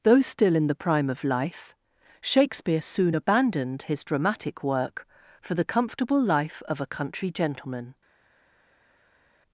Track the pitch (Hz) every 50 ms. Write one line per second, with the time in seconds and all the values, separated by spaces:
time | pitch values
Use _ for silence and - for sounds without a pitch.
0 | _ 220 233 269 262 - - - 220 190 165 160 156 147 143 _ - 180 160 151
1 | 143 135 127 - - 139 131 123 135 175 - - - - _ _ _ _ _ _
2 | _ _ - _ - - - 262 285 - - - - - 165 160 147 - - -
3 | 185 175 160 156 _ - 202 233 269 247 180 151 127 127 131 131 - - 151 139
4 | - - 156 135 151 196 214 - - 151 - - - 139 135 131 127 - _ -
5 | - _ _ _ _ - - _ - - 180 170 170 - - 233 240 220 - -
6 | 247 - 277 285 254 202 165 147 151 156 - - - - 156 143 139 - - -
7 | 147 135 - - - 185 170 - 175 151 139 - - 135 127 123 120 123 131 _
8 | _ _ _ _ _ _ _ _ _ _ _ _ _ _ _ _ _ _ _ _
9 | _ _ _ _ _ _ _ _ _ _